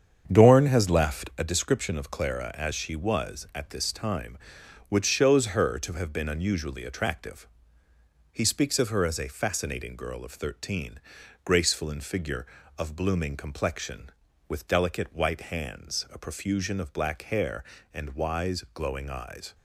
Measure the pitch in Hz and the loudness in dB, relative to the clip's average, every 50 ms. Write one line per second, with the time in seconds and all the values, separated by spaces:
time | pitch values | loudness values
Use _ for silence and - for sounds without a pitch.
0 | _ _ _ _ _ - 92 107 110 120 127 135 147 139 127 123 104 87 85 82 | _ _ _ _ _ 6 10 12 12 12 12 10 8 6 4 4 4 6 4 4
1 | 78 76 - - - - - - 80 82 87 - - - 135 - - - 82 73 | 4 2 -2 -6 -10 -12 -6 -6 -4 -2 -2 -4 0 0 -2 -2 -2 -6 -6 -6
2 | 71 - - - 80 69 62 62 60 57 - - 78 78 76 - - - 82 78 | -6 -8 -4 -4 -2 -2 -2 -4 -6 -8 -8 -6 -6 -6 -4 -6 -6 -6 -8 -4
3 | 82 107 110 78 60 50 50 - - - - 76 73 - - 65 - - - - | -2 0 0 0 -2 -6 -10 -14 -16 -12 -10 -12 -10 -10 -8 -4 -4 -4 -4 -4
4 | - 110 98 76 58 55 62 - - - - - - - - - - - 101 101 | -4 -4 -4 -4 -6 -8 -14 -18 -18 -20 -20 -20 -20 -20 -20 -20 -6 0 2 2
5 | 104 - - - 135 135 143 139 120 104 90 110 85 65 60 65 - - 85 82 | 2 2 2 6 6 8 8 6 4 2 2 2 2 2 0 -4 -6 -6 -6 -6
6 | 90 76 73 80 78 76 73 80 90 101 101 85 76 69 65 64 60 60 - - | -6 -4 -4 -4 -2 -2 -2 -2 0 0 0 0 -2 -6 -8 -10 -12 -12 -6 -2
7 | 110 107 87 - - - - - - _ _ _ _ _ _ _ _ _ _ _ | -2 -2 -2 -4 -12 -14 -14 -16 -20 _ _ _ _ _ _ _ _ _ _ _
8 | _ _ _ _ _ _ _ - 113 110 - - 147 139 - - 127 101 110 101 | _ _ _ _ _ _ _ -2 0 0 2 0 0 0 2 0 0 2 2 2
9 | 90 80 80 76 69 67 - - - 104 - - - 73 69 62 60 60 62 62 | 2 2 0 -4 -6 -8 -6 -4 -4 -4 -2 -4 -6 -6 -6 -8 -8 -10 -10 -10
10 | 64 62 64 60 62 62 - - - 73 71 _ - - 101 87 67 57 55 - | -10 -10 -8 -10 -12 -14 -10 -8 -8 -8 -8 _ -8 -6 -4 -4 -6 -8 -12 -18
11 | _ - - - - - - _ _ - 90 90 87 - - - 80 76 73 73 | _ -20 -20 -20 -20 -20 -20 _ _ 2 4 4 4 2 0 -2 -4 -6 -6 -8
12 | 71 - - 95 80 73 67 60 62 - - - - - - - 85 78 76 80 | -6 -4 -4 -4 -4 -4 -6 -8 -8 -12 -20 -20 -20 -20 -8 -8 -8 -6 -4 -2
13 | 92 98 95 87 78 73 71 - - 76 69 - 107 90 - - - - 62 52 | -2 0 0 0 -2 -2 -6 -8 -10 -12 -4 -2 -2 -2 -2 -4 -10 -12 -12 -14
14 | - - _ _ _ _ _ _ _ _ 80 78 - - 92 90 90 90 - - | -16 -20 _ _ _ _ _ _ _ _ -8 -8 0 2 2 2 2 2 -2 -4
15 | 98 - - 80 80 78 82 73 - - - 82 76 62 50 50 - - - - | -6 -6 -2 0 0 0 0 -4 -8 -8 -6 -6 -6 -6 -10 -14 -12 -8 -8 -8
16 | - - - - - - - - - 98 101 98 92 98 101 98 90 71 _ 82 | -8 -8 -16 -12 -12 -12 -10 -6 -2 -2 0 0 0 -2 -4 -4 -6 -6 _ -4
17 | 78 76 76 - - - 110 107 92 64 52 53 - - - - - _ - 80 | -4 -4 -4 -8 -8 -4 -2 -2 -2 -2 -4 -10 -12 -16 -20 -20 -20 _ -12 -10
18 | 73 65 65 73 78 80 80 82 87 92 92 87 - - _ - 76 69 67 69 | -10 -8 -6 -4 -4 -2 -2 -2 -2 -2 -4 -6 -8 -14 _ -6 -6 -6 -6 -6
19 | 69 69 67 64 60 - 50 50 - - - _ | -8 -8 -8 -10 -10 -12 -14 -16 -16 -18 -18 _